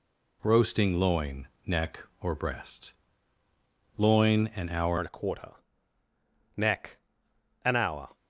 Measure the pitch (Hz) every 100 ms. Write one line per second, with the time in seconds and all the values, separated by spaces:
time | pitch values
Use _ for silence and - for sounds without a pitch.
0 | _ _ _ _ 107 113 110 - 101 87
1 | 92 85 73 67 67 _ - 82 80 -
2 | - _ 92 76 78 65 - - - _
3 | _ _ _ _ _ _ _ _ _ -
4 | 107 110 110 107 110 - 85 85 85 87
5 | 85 - 98 - - - _ _ _ _
6 | _ _ _ _ _ - 107 98 - -
7 | _ _ _ _ _ _ 127 123 98 76
8 | 69 _